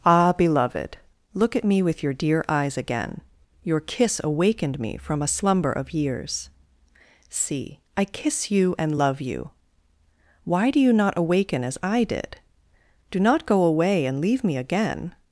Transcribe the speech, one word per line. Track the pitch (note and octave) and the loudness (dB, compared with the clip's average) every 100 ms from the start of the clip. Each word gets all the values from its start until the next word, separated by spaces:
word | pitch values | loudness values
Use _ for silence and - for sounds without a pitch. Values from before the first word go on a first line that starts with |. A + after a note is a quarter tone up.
Ah, | F3 E3+ F3 | 6 6 4
beloved, | F3 E3+ D3 B2 D#2 - - _ _ _ | 4 2 4 0 -2 -8 -14 _ _ _
look | F#3+ A3+ | -2 0
at | A#3 | 0
me | G#3 G3 | 2 2
with | F3+ D#3+ | 2 -2
your | C#3+ | -4
dear | C3+ D#3 D#3+ - | -2 0 0 0
eyes | D3 C#3+ C3+ | -2 -2 -4
again! | - A#2+ - - - _ _ _ | -6 -6 -6 -10 -16 _ _ _
Your | F3 D#3 | -4 -4
kiss | D#3 - A#3 - | -4 0 0 0
awakened | D3+ D3+ F3+ F3+ D3 B2+ | -2 2 0 0 -4 -4
me | A2+ - | -6 -8
from | - D3+ | -6 -4
a | C#3+ | -2
slumber | - G3 F#3+ D3 | 0 0 2 0
of | - C3 | -2 -4
years. | D#3+ C#3+ B2 - - - _ _ _ _ _ _ _ _ | -4 -4 -4 -8 -10 -10 _ _ _ _ _ _ _ _
See, | - - C#3 - - _ | -6 -4 -6 -8 -16 _
I | - | -4
kiss | G3 - D4+ - - | -4 -2 -4 -4 0
you | G3+ F#3 - | 2 2 2
and | D#3 D3+ | -2 2
love | C#3 C3+ | 2 0
you. | C3 C2 - _ _ _ _ _ _ _ _ _ | -6 -6 -10 _ _ _ _ _ _ _ _ _
Why | - F3 A#3+ | -4 0 2
do | C#4+ | 4
you | B3+ | 4
not | A3+ G3 - | 4 2 0
awaken | E3 F3+ G3 C3 | 2 2 2 -2
as | B2 - | -4 -4
I | F#3 A#3 | -2 0
did? | A3+ - - - _ _ _ _ _ _ _ | 0 -4 -8 -16 _ _ _ _ _ _ _
Do | G3 | 0
not | G#3 D4+ - | 2 2 2
go | G3 | 2
away | E3+ D#3 F3 G3 C3 | 4 2 2 2 0
and | C3+ | -2
leave | F3+ B3+ | 0 0
me | G3 C3+ | 0 -2
again! | B2+ F3+ G3+ - F3 - _ | -2 -2 -2 -4 -10 -14 _